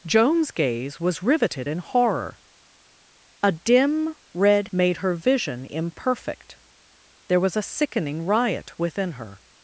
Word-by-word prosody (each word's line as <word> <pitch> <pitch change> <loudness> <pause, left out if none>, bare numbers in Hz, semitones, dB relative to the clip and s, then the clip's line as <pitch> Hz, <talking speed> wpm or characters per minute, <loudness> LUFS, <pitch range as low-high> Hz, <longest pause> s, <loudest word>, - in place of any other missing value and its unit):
Joan's 270 - +4
gaze 130 +4 -2
was 180 +1 -1
riveted 190 - +1
in 155 +4 -3
horror. 245 +6 0 1.0
A 200 - +5
dim, 275 - +2 0.2
red 205 +2 +4
made 180 -1 +2
her 185 -2 0
vision 170 - 0
imperfect. 170 - -5 0.7
There 180 0 +4
was 190 +2 0
a 215 - +1
sickening 165 - -3
riot 215 +3 0
within 170 +2 -2
her. 110 -7 -14
185 Hz, 125 wpm, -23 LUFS, 165-245 Hz, 1.0 s, A